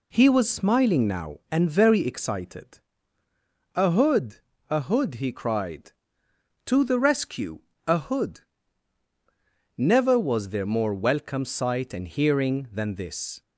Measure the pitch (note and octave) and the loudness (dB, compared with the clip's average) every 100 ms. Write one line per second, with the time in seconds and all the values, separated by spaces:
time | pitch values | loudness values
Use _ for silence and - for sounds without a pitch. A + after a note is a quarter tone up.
0 | _ - C4+ C4 A3 - F#3+ B3 B3+ D#3+ | _ 4 6 6 0 -2 0 2 2 2
1 | G#2+ F#2 D#2+ D2+ _ D#3+ F3 D3+ A3+ G#3+ | 0 -2 -6 -12 _ 0 0 4 4 4
2 | B2 - - G2+ F2+ - - - _ _ | 0 -6 -6 -6 -8 -14 -18 -20 _ _
3 | _ _ _ _ _ _ _ - F#3+ F3 | _ _ _ _ _ _ _ 0 2 4
4 | D4+ C4 A#2+ - _ _ _ D#3 C3 A#3 | 4 2 -2 -14 _ _ _ -4 0 -2
5 | A#3+ A#2 C3 - A#2+ A2 F#2 D#2+ - _ | -2 -4 -6 -4 -4 -2 -4 -10 -16 _
6 | _ _ _ _ _ _ - C4+ B3 B3 | _ _ _ _ _ _ -2 0 2 2
7 | G3 - - - F#2+ D#2+ _ _ - E3 | 2 0 -6 -8 -8 -8 _ _ -2 -2
8 | - C4+ C3 - _ _ _ _ _ _ | 0 -2 -2 -6 _ _ _ _ _ _
9 | _ _ _ _ _ _ _ - D3+ B3 | _ _ _ _ _ _ _ -2 2 4
10 | C4 B3 E3 A2+ G2 G2+ G2 A2+ A2 G2 | 4 2 2 -2 -2 -4 -2 0 0 0
11 | A2 D3 - C#3 C3 - B2 B2 C3 F#2 | 0 0 -4 -6 -6 -4 -2 -2 -4 -8
12 | F2 C#3+ D3 C#3+ C3+ C3+ C3 G2+ G#2+ F#2+ | -8 0 2 2 0 -2 -6 -6 -4 -4
13 | E2+ - - - _ | -8 -8 -12 -14 _